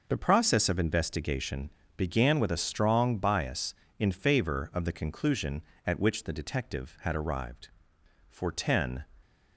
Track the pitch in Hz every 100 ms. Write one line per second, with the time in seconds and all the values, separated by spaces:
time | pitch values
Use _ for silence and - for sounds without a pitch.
0 | _ 123 - 208 226 117 - 90 85 82
1 | 82 85 76 69 - 69 71 - _ -
2 | 90 110 127 156 101 85 - - 107 113
3 | 123 110 101 101 67 64 - - _ _
4 | 104 92 143 143 82 69 71 90 85 -
5 | 78 - 151 131 76 73 - - - 80
6 | 107 - - 82 - 127 - 69 64 -
7 | 85 78 78 67 60 60 - - _ _
8 | _ _ _ - 87 - - 120 65 67
9 | - - _ _ _